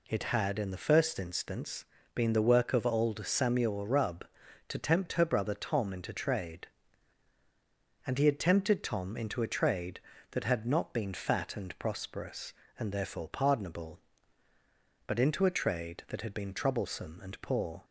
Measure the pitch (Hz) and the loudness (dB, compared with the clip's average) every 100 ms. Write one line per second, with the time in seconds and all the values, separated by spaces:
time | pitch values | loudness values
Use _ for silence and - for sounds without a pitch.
0 | - 110 - 117 98 101 101 95 - 156 | -2 -2 0 0 0 -2 -4 -4 4 4
1 | 156 - 87 - - 95 - - - _ | 4 -4 -6 -6 -6 -6 -6 -10 -14 _
2 | _ - 113 110 110 123 120 120 117 113 | _ 0 2 4 6 6 6 2 2 2
3 | 117 107 101 - 123 123 117 101 101 139 | 0 -2 -4 0 2 2 0 0 0 2
4 | 104 87 - _ - - _ - - 170 | 2 -2 -14 _ -20 -20 _ -6 0 0
5 | 180 - 165 113 101 104 - 147 101 92 | 2 0 2 2 0 -4 0 0 0 -4
6 | - 101 - 120 85 80 - _ _ _ | -8 -4 -2 0 -2 -10 -16 _ _ _
7 | _ _ _ _ _ _ _ _ _ _ | _ _ _ _ _ _ _ _ _ _
8 | - 127 147 143 170 196 196 196 - 107 | -4 4 4 4 4 4 4 0 0 -2
9 | 92 120 110 - 113 - 156 95 87 101 | -2 -4 -4 -2 -2 2 2 2 -4 -8
10 | - - _ 127 110 120 113 151 180 120 | -18 -20 _ -4 0 0 2 0 0 -2
11 | 98 95 - 110 - - 95 - 113 - | -2 -4 0 0 -2 -6 -8 -4 -4 -4
12 | - - 87 - - - _ - 110 101 | -8 -8 -8 -10 -14 -16 _ -6 -2 -2
13 | 95 90 80 - 135 135 92 85 80 87 | -4 -6 -6 0 2 2 -2 -6 -10 -12
14 | _ _ _ _ _ _ _ _ _ _ | _ _ _ _ _ _ _ _ _ _
15 | - 107 135 - 185 180 113 85 85 85 | -4 2 2 4 2 2 0 0 -6 -10
16 | - 104 110 101 98 92 139 127 98 - | -8 -6 -4 -4 -6 -2 0 0 -2 -4
17 | 85 87 95 92 - 127 87 92 - | -8 -10 -12 -12 -2 -2 -2 -6 -12